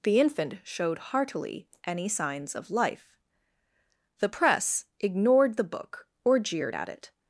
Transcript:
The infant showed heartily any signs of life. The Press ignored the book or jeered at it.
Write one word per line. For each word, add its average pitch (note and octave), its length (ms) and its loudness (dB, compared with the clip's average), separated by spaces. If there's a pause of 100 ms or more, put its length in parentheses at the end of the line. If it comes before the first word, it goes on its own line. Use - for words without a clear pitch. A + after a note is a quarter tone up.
The G#3+ 160 4
infant G#3 440 0
showed E3 340 -2
heartily - 680 -4 (180)
any F3 220 -4
signs C#3+ 480 -4
of - 160 -8
life. - 460 -4 (1000)
The G3+ 100 2
Press - 580 2 (140)
ignored A3 580 4
the A3+ 60 0
book - 440 -8 (160)
or B3+ 160 4
jeered E3 380 -4
at - 140 -6
it. - 240 -16 (180)